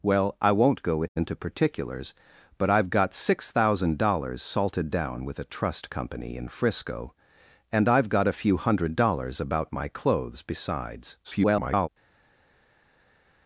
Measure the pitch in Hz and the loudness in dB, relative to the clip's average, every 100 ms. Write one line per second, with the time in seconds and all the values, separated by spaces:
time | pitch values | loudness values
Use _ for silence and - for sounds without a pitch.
0 | 104 98 98 - 104 104 131 131 87 80 | 4 2 2 2 4 6 4 4 0 0
1 | 80 - 82 80 85 - 160 - 64 65 | 0 -2 -2 -4 -8 0 -2 0 -8 -8
2 | 67 - _ - _ _ 95 104 92 104 | -12 -16 _ -20 _ _ 2 4 4 2
3 | 95 - - 190 - 127 110 101 87 76 | 0 -2 -2 -2 0 2 2 4 2 2
4 | 107 90 65 64 - 107 98 - 80 87 | 2 0 -4 -8 -4 -2 0 -2 -2 -2
5 | 71 62 67 69 73 - 95 - - - | -2 -6 -8 -8 -10 -4 -4 -4 -8 -8
6 | 62 - 60 60 62 - 117 - - 58 | -6 -8 -8 -8 -10 -2 -2 -2 -8 -8
7 | 60 _ _ _ - _ _ 110 107 127 | -10 _ _ _ -20 _ _ 2 4 4
8 | 110 101 98 - 107 90 - 104 82 80 | 4 2 2 2 2 2 2 2 0 2
9 | 117 78 64 - 73 80 78 69 71 - | 2 0 -4 -6 -2 -2 -2 -6 -6 -2
10 | - 90 62 58 - 85 - 76 58 57 | 0 0 -2 -10 -8 -6 -4 -4 -6 -12
11 | - - - - 98 104 123 101 90 _ | -16 -18 -6 2 4 4 2 0 0 _
12 | _ _ _ _ _ _ _ _ _ _ | _ _ _ _ _ _ _ _ _ _
13 | _ _ _ _ | _ _ _ _